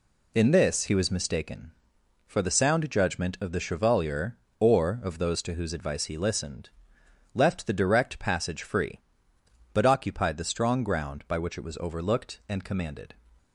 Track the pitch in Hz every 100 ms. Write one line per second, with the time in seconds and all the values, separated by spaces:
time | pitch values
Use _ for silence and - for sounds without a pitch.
0 | _ _ _ 113 113 185 107 - - 98
1 | 90 90 - 85 - - 76 _ _ _
2 | _ _ _ 107 90 - 135 160 151 104
3 | 92 - 90 - 92 87 - 87 110 113
4 | 78 71 95 - _ _ 113 107 82 120
5 | 95 80 85 85 - 85 82 78 78 73
6 | - 78 101 107 76 67 - - _ _
7 | _ _ _ 107 156 - - 98 95 113
8 | 135 - - 90 - 78 - 104 67 -
9 | _ _ _ _ _ _ _ 107 123 131
10 | 101 - 90 78 85 - 117 127 104 82
11 | 71 71 - 85 85 - 82 76 85 82
12 | 87 120 - - - 98 - 95 82 69
13 | 53 - _ _ _